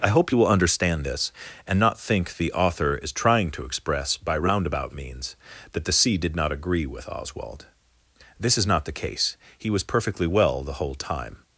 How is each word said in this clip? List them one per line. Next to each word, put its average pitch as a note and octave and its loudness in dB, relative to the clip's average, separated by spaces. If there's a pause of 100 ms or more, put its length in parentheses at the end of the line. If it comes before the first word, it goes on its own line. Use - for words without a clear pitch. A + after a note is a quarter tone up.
I G2+ 4
hope D#3 4
you B2+ 4
will A2+ 8
understand F2 2
this - -4 (340)
and F#2+ 2
not A2 4
think F#2 0
the E2 0
author E2 2
is - -8
trying A2 2
to C#2+ -8
express, C#2 -4
by D#2+ -2
roundabout D#2+ 0
means, B1+ -12 (380)
that E2 -4
the F#2 -2
sea G#2+ 4
did D#2+ -2
not D2+ 0
agree E2 0
with - -10
Oswald. - -10 (760)
This - 2
is F2+ 2
not E2+ 2
the D2+ -6
case. - -4 (220)
He - -4
was G2+ 2
perfectly G#2+ 0
well D#2+ 2
the C#2+ -8
whole C#2 -4
time. A#1+ -8 (180)